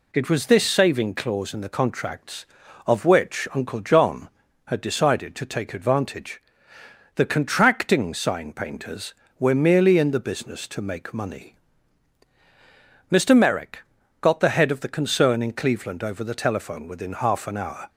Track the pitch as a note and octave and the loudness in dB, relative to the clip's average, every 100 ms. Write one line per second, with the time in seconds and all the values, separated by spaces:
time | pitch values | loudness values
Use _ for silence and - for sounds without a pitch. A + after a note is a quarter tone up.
0 | _ C#3+ B2+ D#3+ - A#3 - - F#3+ B2 | _ -4 0 -2 4 4 4 2 2 2
1 | G#2+ F#2+ B2 G2+ F#2+ A2 G2 - B2+ - | -2 -4 -4 -4 -6 -8 -8 -2 -2 -2
2 | F#2+ D#2+ - - - _ - - - A#2 | -10 -10 -14 -18 -18 _ -20 -10 0 2
3 | D#3+ F3+ - - - C#3 B2+ A2+ G2+ D#3+ | 6 4 4 -8 -6 -4 -4 -6 2 4
4 | A#2+ C2 - _ _ _ - A#2 G#2+ - | 4 -2 -16 _ _ _ -8 -6 -4 0
5 | D3+ B2+ F#2 - B2+ - G#2 F#2+ G#2 C3+ | 2 0 -4 -12 -8 -8 -8 -4 0 0
6 | C3+ F2 - - _ _ _ - - - | -2 -10 -14 -18 _ _ _ -20 -20 -20
7 | _ - C3 D#3 C#3+ - A#3 B3 - E3+ | _ -4 -2 -2 -2 2 2 2 0 0
8 | F2+ D#2+ - F2 D2+ - G#2 - - - | 0 -4 -4 -4 -10 -10 -10 -10 -12 -12
9 | - _ _ _ C3 C3+ D#3+ F3+ F#3+ F3+ | -14 _ _ _ 0 2 4 6 6 4
10 | D3 C3+ G#2+ F#2 - F2 - - G2 F2 | 2 -2 -4 -8 -10 -14 -10 -8 -8 -8
11 | - A2+ G2 C#2 - _ _ _ _ _ | -8 -8 -8 -10 -18 _ _ _ _ _
12 | _ _ _ _ _ _ _ _ _ _ | _ _ _ _ _ _ _ _ _ _
13 | _ F3+ - B3+ E3+ F#2 D2 - _ _ | _ 2 6 8 8 2 -6 -18 _ _
14 | _ _ D#3+ D#3 D#3+ C3+ D3 C3+ C3+ - | _ _ 2 2 0 2 2 0 -6 -4
15 | C#3+ - C#3 A#2 A#2 A2+ C#3 A2+ - F2 | -4 4 4 4 -2 -2 -2 -2 -4 -8
16 | A2 G2 A2 A2+ C3 G#2+ - G2+ E2+ F2+ | -8 -8 -8 -2 -2 -2 -6 -14 -12 -10
17 | F#2 F#2 A#2+ G2+ - G#2 F2+ - - | -10 -4 -2 -2 -4 -8 -8 -10 -18